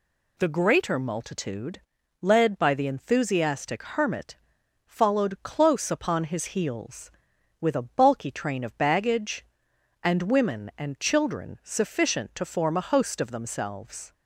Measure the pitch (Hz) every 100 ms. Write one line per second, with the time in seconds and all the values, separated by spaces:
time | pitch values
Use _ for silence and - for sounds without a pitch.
0 | _ _ _ _ 180 156 180 320 - 147
1 | 131 107 - - - 98 127 190 _ _
2 | _ _ 180 226 233 190 151 139 139 135
3 | - 247 233 185 156 139 - 117 - -
4 | 294 117 - - _ _ _ _ _ -
5 | 214 208 202 190 - - 320 269 - 160
6 | - 165 156 165 - 196 156 117 104 -
7 | - _ _ _ _ _ 160 151 123 -
8 | 262 277 139 - 156 131 120 _ 147 170
9 | 226 233 214 - _ _ _ _ _ _
10 | 175 180 180 269 220 110 104 - 143 135
11 | - 302 302 123 95 98 - - 214 -
12 | 330 - 104 - 180 - 160 165 - 277
13 | - - 123 123 113 - 104 101 - -
14 | - _